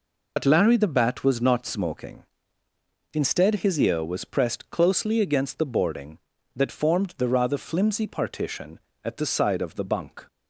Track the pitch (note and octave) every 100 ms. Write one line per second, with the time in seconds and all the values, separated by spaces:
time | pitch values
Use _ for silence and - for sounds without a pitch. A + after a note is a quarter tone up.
0 | _ _ _ - C3+ D#3 G#3+ A#3+ F#3 C3
1 | A#2 - C3+ A#2+ B2 B2 - G#2+ F2 E2
2 | - G#1 _ _ _ _ _ _ _ _
3 | _ D#3 C#3+ - F#3+ G#3 G3+ D#3+ G#2+ E2
4 | D#2+ F2+ - - A#2+ - - - F3 F#3+
5 | G#3+ A3+ F#3 C#3+ C#3 - D3 A2 F2+ D2
6 | D2 D#2 _ _ _ - C3 - D3+ F3
7 | G3 - B2+ B2 B2 C3+ - E3+ G#3+ G3+
8 | G#3+ - A#2 - E2+ - D2+ D#2+ _ _
9 | A2+ - D3 - A#2 F#2 F2 - G2 G#2
10 | D2 - - _